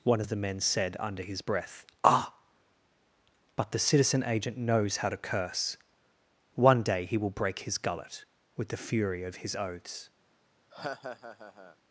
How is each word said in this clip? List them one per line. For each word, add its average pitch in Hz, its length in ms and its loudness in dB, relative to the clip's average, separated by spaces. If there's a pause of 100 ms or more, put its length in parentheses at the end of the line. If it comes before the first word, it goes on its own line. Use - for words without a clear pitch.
One 117 180 6
of 104 100 -2
the 107 80 -2
men 98 240 -2
said 92 400 0
under 98 240 -6
his 95 160 -8
breath: - 480 -6 (180)
"Ah! - 320 4 (1200)
but - 160 -2
the 113 60 -2
citizen 139 460 4
agent 113 340 -2
knows 113 400 2
how 104 100 -2
to 98 80 -2
curse! - 600 -4 (760)
One 127 300 8
day 92 240 0
he 113 100 0
will 104 140 2
break 98 300 -4
his - 180 -6
gullet - 480 -6 (320)
with 113 100 -4
the - 160 -8
fury 98 380 -2
of 90 140 -8
his 98 200 -8
oaths." 92 540 -10 (1800)